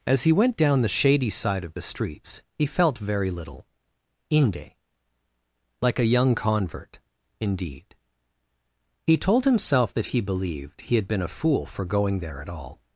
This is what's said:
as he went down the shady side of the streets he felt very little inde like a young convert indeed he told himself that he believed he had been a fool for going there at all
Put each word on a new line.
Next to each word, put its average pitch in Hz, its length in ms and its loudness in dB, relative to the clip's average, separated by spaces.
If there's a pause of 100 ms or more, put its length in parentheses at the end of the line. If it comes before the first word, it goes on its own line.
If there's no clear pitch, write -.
as 131 180 2
he 165 80 4
went 226 260 2
down 143 240 4
the 117 60 2
shady 139 420 2
side 98 340 -2
of 82 100 -10
the - 80 -8
streets - 600 -6 (160)
he 151 80 0
felt 151 320 0
very 101 340 -2
little 78 340 -10 (640)
inde 147 420 2 (1080)
like 123 180 2
a 120 60 4
young 123 300 4
convert 101 640 -2 (400)
indeed 87 560 -4 (1120)
he 160 100 6
told 240 280 2
himself 147 480 2
that 110 140 -2
he 123 140 0
believed 92 600 -4
he - 140 -2
had 104 120 0
been 101 140 -2
a 87 60 -2
fool 151 380 0
for - 200 -6
going 98 340 0
there 78 220 -8
at 76 80 -10
all 76 320 -12 (140)